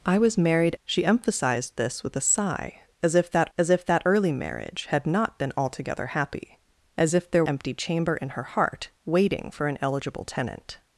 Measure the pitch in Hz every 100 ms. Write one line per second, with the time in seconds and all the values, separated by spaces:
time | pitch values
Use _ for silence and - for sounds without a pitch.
0 | - 190 226 220 165 165 165 - - -
1 | 180 240 - - 135 120 123 - 117 -
2 | - - - - 202 - - - _ _
3 | 170 175 170 170 160 - 170 180 - 170
4 | 180 208 190 151 78 60 50 - - 147
5 | 151 185 226 _ 135 131 131 - 135 -
6 | 127 151 139 - - _ _ _ _ -
7 | 165 175 - 175 156 139 - 127 - 165
8 | 170 160 135 123 127 - 175 - - _
9 | - 170 196 - - - 147 139 139 135
10 | 139 - - - 123 - - - _